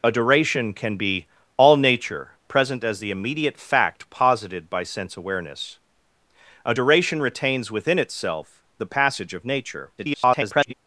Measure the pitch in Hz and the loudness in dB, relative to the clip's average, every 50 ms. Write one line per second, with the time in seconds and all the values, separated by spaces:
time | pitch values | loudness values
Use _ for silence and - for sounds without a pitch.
0 | - 117 110 123 117 123 139 151 160 - - 139 120 107 98 - - 110 104 92 | 2 2 2 2 4 4 4 4 4 0 -2 -2 -4 -4 -6 -6 -6 -6 -4 -4
1 | 104 98 95 90 - _ _ _ _ _ _ - 131 143 151 143 135 131 123 117 | -4 -4 -4 -4 -8 _ _ _ _ _ _ 6 8 8 8 8 6 4 2 2
2 | - - 85 73 67 - _ _ _ _ - 139 135 127 135 120 113 113 104 95 | -2 -10 -10 -10 -12 -14 _ _ _ _ 0 0 2 2 -2 -4 -2 -4 -4 -4
3 | 107 101 98 95 98 123 151 156 151 139 - - - - 143 131 107 82 - _ | -6 -6 -6 -4 -6 -6 -4 -2 -4 -4 -4 -6 -4 0 2 2 2 2 -2 _
4 | - _ - - 131 127 127 113 107 92 92 87 80 82 95 90 87 - - 107 | -20 _ -2 2 4 4 4 2 -2 -10 -10 -10 -10 _ -6 -6 -6 -6 -8 -10
5 | 95 92 - 95 87 95 95 92 87 73 69 - - - - _ _ _ _ _ | -10 -10 -12 -12 -6 -6 -6 -6 -6 -10 -12 -14 -14 -14 -14 _ _ _ _ _
6 | _ _ _ _ _ _ _ _ - - - _ _ 120 113 127 123 135 151 175 | _ _ _ _ _ _ _ _ -20 -20 -20 _ _ -2 -2 0 4 4 4 4
7 | 175 - 170 156 143 120 - - 147 135 131 127 113 101 110 104 - 156 180 180 | 4 0 -4 -2 -4 -4 -4 -2 -4 -2 -2 -2 -6 -6 -6 -4 -2 0 0 0
8 | 127 - - - - 92 80 78 76 - _ _ _ _ _ _ 110 92 - 139 | -2 -4 -6 -6 -6 -4 -4 -6 -8 -14 _ _ _ _ _ _ -10 -6 0 0
9 | 139 139 127 - 98 87 95 87 95 123 139 139 120 - - 71 67 - _ - | 0 0 0 -4 -10 -10 -10 -10 -6 -6 -6 -6 -6 -8 -12 -12 -14 -14 _ -10
10 | 98 147 143 - - 127 127 - 113 101 - 147 143 - - _ _ | -6 -6 -4 2 2 2 4 2 -2 0 0 0 0 0 -6 _ _